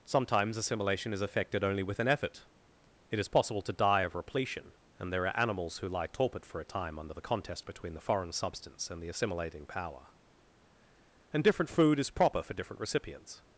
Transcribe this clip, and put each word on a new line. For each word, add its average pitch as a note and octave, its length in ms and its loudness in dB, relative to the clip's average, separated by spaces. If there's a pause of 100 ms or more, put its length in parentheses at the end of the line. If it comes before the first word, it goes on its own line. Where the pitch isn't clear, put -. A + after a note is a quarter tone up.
Sometimes A2+ 540 2
assimilation G#2+ 560 0
is G2 80 -2
effected G2+ 420 0
only G2 200 2
with G2 160 -2
an A#2 80 2
effort; - 400 0 (640)
it A2 80 0
is G2 80 0
possible A2+ 340 2
to G#2 120 -4
die G2+ 280 6
of F2+ 160 0
repletion, - 560 -4 (260)
and F#2 140 -6
there F#2 160 2
are - 100 -2
animals G2 420 0
who F#2+ 100 -4
lie F2 180 -2
torpid - 380 -2
for - 160 -8
a D2+ 40 -10
time E2 320 -6
under D#2 160 -8
the - 140 -12
contest F#2+ 380 -2
between E2+ 300 -10
the D2+ 60 -10
foreign F#2+ 300 0
substance - 580 -6
and E2+ 140 -8
the E2+ 60 -6
assimilating E2+ 580 -4
power. D#2+ 440 -8 (1200)
And D3+ 100 2
different F#3 260 4
food D3+ 300 6
is C#3 120 0
proper D#3 320 4
for - 100 -10
different F2+ 260 -8
recipients. - 640 -6 (140)